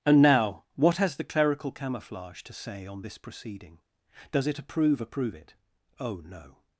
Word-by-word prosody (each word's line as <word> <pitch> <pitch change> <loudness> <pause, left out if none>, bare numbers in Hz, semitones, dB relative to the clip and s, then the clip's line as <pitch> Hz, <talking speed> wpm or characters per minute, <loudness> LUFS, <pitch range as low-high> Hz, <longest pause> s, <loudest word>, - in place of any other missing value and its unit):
And 150 0 +8
now, 130 -8 +6
what 170 +5 +5
has 195 -1 0
the - - -5
clerical 150 -2 0
camouflage 105 -9 -9
to - - -16
say 95 -1 -10
on 100 0 -12
this - - -12
proceeding? 100 -6 -14 0.5
Does 140 -1 +1
it 150 0 -2
approve 150 -3 +1
approve 115 - -5
it? 80 - -20 0.5
Oh 105 -8 -6
no! 80 -6 -18
125 Hz, 170 wpm, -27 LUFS, 100-145 Hz, 0.5 s, And